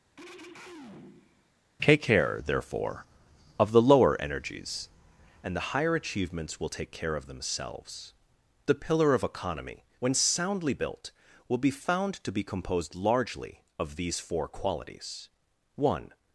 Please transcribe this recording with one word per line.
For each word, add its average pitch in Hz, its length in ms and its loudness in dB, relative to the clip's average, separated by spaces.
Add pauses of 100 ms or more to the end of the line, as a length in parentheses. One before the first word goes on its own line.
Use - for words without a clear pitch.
(1800)
Take 147 220 6
care, 64 420 4
therefore, 62 640 -4 (520)
of 107 120 4
the 113 100 10
lower 120 400 8
energies, 67 720 -8 (520)
and 90 140 -4
the - 160 -4
higher 160 220 2
achievements 85 680 -4
will 78 80 -2
take - 220 -8
care 80 240 -4
of 71 100 -4
themselves. - 880 -10 (540)
The 143 80 4
Pillar 160 400 4
of 110 80 2
Economy, 71 640 -6 (140)
when 131 140 0
soundly 175 600 0
built, - 360 -6 (380)
will 123 80 2
be 139 140 2
found 185 520 -2
to 120 80 -4
be 101 120 -2
composed 90 520 -2
largely 104 680 0 (160)
of 73 160 -4
these 85 240 -4
four 78 280 -4
qualities: - 840 -6 (460)
one. 90 380 0 (220)